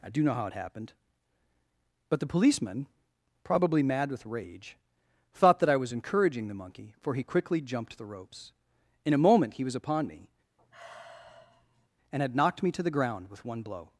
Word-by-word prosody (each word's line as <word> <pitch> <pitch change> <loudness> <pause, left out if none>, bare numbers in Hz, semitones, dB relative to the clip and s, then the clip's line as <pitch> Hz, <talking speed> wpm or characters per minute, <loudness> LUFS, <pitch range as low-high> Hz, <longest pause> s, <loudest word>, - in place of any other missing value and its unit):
I - - -14
do 155 - 0
know 150 -3 +3
how 105 - -4
it 95 - -10
happened, 110 +5 -11 1.2
but 155 - +1
the 155 - -4
policeman, 170 - +2 0.6
probably 165 -4 +3
mad 135 +1 0
with 125 -3 -9
rage, 110 -6 -11 0.6
thought 180 -2 +7
that 170 - +3
I 140 - +6
was 125 -2 -5
encouraging 120 - 0
the 105 - -10
monkey, 95 +3 -16
for 145 -2 -4
he 135 - -3
quickly 175 +4 -1
jumped 120 -4 -8
the 115 - -13
ropes. 95 -11 -16 0.5
In 150 - +3
a - - +3
moment 205 +10 +6
he 135 - -5
was 130 0 -5
upon 155 +4 -2
me, 75 - -18 1.8
and 140 - -3
had 135 -2 -2
knocked 175 +7 +2
me 180 -2 +1
to 180 - -5
the 175 - 0
ground 120 - -3
with 105 +2 -19
one 115 -1 -8
blow. 95 -7 -13
130 Hz, 185 wpm, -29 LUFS, 110-155 Hz, 1.8 s, thought